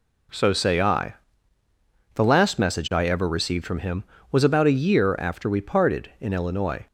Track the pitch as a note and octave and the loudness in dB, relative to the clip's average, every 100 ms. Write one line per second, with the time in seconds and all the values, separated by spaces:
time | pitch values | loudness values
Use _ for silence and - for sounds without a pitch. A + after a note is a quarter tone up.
0 | _ _ _ - G#2 F#2+ G2+ F2 G2+ D2 | _ _ _ 0 0 2 2 2 2 0
1 | G1+ - _ _ _ _ _ _ _ _ | -4 -12 _ _ _ _ _ _ _ _
2 | _ - A2 D3+ G3 - F#2 - D#2+ E2+ | _ -2 2 4 2 0 -2 -2 -2 0
3 | F2 F2+ F2+ E2 - F2+ - F2 F#2+ F2 | 0 0 -2 -2 -2 -4 -4 -6 -4 -6
4 | - - _ C#3 C#3 D3+ D3+ C3 E3 F#3+ | -8 -20 _ 2 4 4 2 2 2 2
5 | F#2+ - E2+ - G#2+ G2+ - F#3+ E3+ C#2+ | 2 0 -4 -4 -2 -4 0 0 2 0
6 | - _ B2 F#2 F2 F#2 F#2+ A#1+ - | -8 _ -4 -2 -2 -2 -4 -6 -10